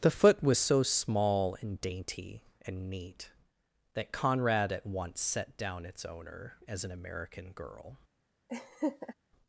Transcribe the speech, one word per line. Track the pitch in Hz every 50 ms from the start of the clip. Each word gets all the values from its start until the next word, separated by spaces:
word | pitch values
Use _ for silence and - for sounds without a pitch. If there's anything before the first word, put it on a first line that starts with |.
The | - 160
foot | - - - 208 196 -
was | 151 139 127 -
so | - - 147 135
small | 131 - - - - - 110 101 104 104 101 98 95 92 95 -
and | - 104 98 -
dainty | - 95 90 92 90 - - - 92 92 101 110 _ _ _ _ -
and | - 95 92 92 95
neat | 95 92 87 87 - - - - _ _ _ _ _ _ _ _ _ _ _ _ _
that | 110 107 -
Conrad | - - - 135 131 131 123 117 110 107 104 98
at | 98 95 -
once | 104 95 92 90 87 - -
set | - - - 110 98 - -
down | - 107 98 90 87 85
its | 90 - - -
owner | 82 85 82 82 82 82 85 - - - _ - -
as | 107 92 -
an | 92
American | 90 87 90 90 87 85 85 - - - 90 90
girl. | 90 - 82 55 - - - - 131 - - _ _ _ _ _ _ _ _ _ 240 233 - - - - 311 285 269 - - - - _ _ _ _ _ _